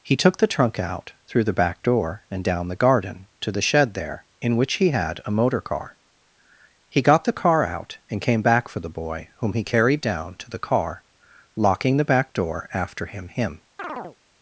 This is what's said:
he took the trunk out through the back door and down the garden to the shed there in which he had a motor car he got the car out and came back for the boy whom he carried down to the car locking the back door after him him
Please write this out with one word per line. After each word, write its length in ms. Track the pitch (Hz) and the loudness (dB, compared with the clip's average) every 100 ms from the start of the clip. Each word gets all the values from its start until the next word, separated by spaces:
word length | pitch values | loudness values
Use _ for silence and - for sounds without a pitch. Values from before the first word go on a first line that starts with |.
he 140 | - 131 | 0 4
took 200 | 190 - | 4 4
the 100 | 214 | 0
trunk 320 | - 120 - | 2 0 0
out 340 | 90 90 - - - | -6 -6 -10 -20 -2
through 160 | 123 | 0
the 180 | 110 95 | 0 2
back 220 | 87 - | 0 0
door 400 | - 120 82 98 _ | 0 0 0 -6 _
and 120 | 95 | -4
down 240 | 92 87 87 | -2 -2 -4
the 80 | |
garden 520 | 90 127 127 98 92 95 _ | 2 4 4 0 -12 -18 _
to 100 | - | -6
the 100 | 98 | -2
shed 320 | - 147 131 | 2 2 2
there 320 | 95 78 73 _ _ | -2 -8 -10 _ _
in 160 | 120 117 | -2 0
which 180 | 131 | 0
he 140 | - 185 | 0 0
had 320 | 127 80 - | 2 -2 -6
a 60 | - | -4
motor 300 | 104 123 117 | 0 0 0
car 360 | - 76 - _ _ _ _ _ _ _ _ _ _ | -4 -6 -6 _ _ _ _ _ _ _ _ _ _
he 120 | 143 | 2
got 240 | 131 156 | 6 4
the 80 | - | 2
car 320 | - 175 160 | 0 2 2
out 340 | 92 85 85 - _ | 0 -4 -10 -16 _
and 120 | 104 | -4
came 200 | - 113 | 0 2
back 280 | 117 117 - | 4 4 2
for 100 | 101 | -8
the 100 | 85 | -8
boy 400 | 80 82 80 - _ | -8 -8 -8 -12 _
whom 160 | 110 | -2
he 100 | 110 | -2
carried 380 | 104 117 117 151 | 0 2 2 2
down 340 | 120 85 85 90 | -2 -4 -8 -12
to 120 | - | -12
the 100 | - | -12
car 440 | - 120 82 - _ _ _ - _ | -2 -2 -2 -8 _ _ _ -20 _
locking 420 | - 104 92 131 139 | 0 2 2 2 2
the 80 | |
back 280 | 147 131 131 | 4 2 2
door 360 | - 85 85 - | -2 -2 -4 -6
after 340 | 95 87 - 85 | -4 -4 -6 -10
him 220 | 101 90 | -10 -10
him 320 | - 107 76 _ - 403 254 175 - _ _ | -4 -4 -6 _ -14 -12 -10 -12 -18 _ _